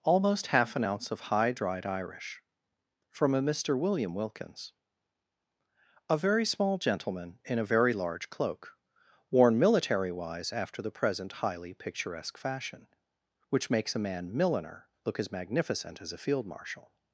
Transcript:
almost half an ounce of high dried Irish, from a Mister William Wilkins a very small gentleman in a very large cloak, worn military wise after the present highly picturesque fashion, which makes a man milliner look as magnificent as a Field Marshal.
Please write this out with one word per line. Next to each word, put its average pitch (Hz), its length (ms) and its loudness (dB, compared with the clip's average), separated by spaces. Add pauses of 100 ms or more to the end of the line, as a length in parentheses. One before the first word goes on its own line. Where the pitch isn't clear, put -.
almost 196 440 4
half 123 280 4
an 127 80 0
ounce 104 300 -2
of - 200 -6
high 110 200 4
dried 92 340 -2
Irish, 95 560 -6 (680)
from 135 240 2
a 135 80 4
Mister 147 340 0
William 139 380 0
Wilkins - 580 -8 (1400)
a 156 60 6
very 208 260 2
small 196 360 0
gentleman 90 680 -2
in 117 140 0
a 110 40 0
very 117 300 4
large 87 360 -4
cloak, - 460 -4 (540)
worn 123 300 8
military 127 520 4
wise 85 400 -6
after 107 300 -6
the 107 80 -4
present 98 440 -2
highly 90 380 -4
picturesque - 640 -8
fashion, - 520 -8 (640)
which - 200 0
makes 110 240 2
a 117 60 -2
man 92 360 -4
milliner 120 520 -2 (180)
look - 140 -2
as 98 120 -4
magnificent 95 720 -4
as 80 100 -12
a 85 60 -12
Field 135 300 -2
Marshal. - 440 -12 (220)